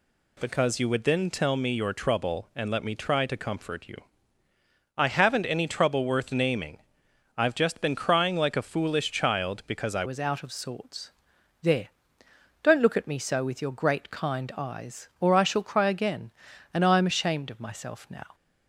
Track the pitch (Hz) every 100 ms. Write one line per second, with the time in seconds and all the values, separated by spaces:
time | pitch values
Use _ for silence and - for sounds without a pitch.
0 | _ _ _ _ 120 - 127 117 120 117
1 | 127 165 185 - 143 135 127 120 107 98
2 | - 110 90 85 - - 107 110 107 107
3 | - 143 131 127 - 101 - 87 - -
4 | _ _ _ _ _ _ _ _ _ -
5 | 139 143 202 - - 160 160 - 160 139
6 | 127 131 123 127 127 120 76 - _ _
7 | _ _ _ - 120 123 165 - 156 139
8 | - 170 180 175 151 143 - 165 160 151
9 | - - 131 101 92 101 - 110 113 101
10 | 92 131 143 143 131 - - 120 - -
11 | - _ _ _ _ _ 165 139 98 _
12 | _ _ - _ _ _ 302 311 233 -
13 | - 143 - 131 131 127 143 127 160 143
14 | - - 156 131 131 - 139 110 120 -
15 | - _ 180 185 196 214 202 214 196 185
16 | 214 131 113 _ - - - 170 185 185
17 | 180 - 175 156 139 113 110 104 123 117
18 | - - - - _ _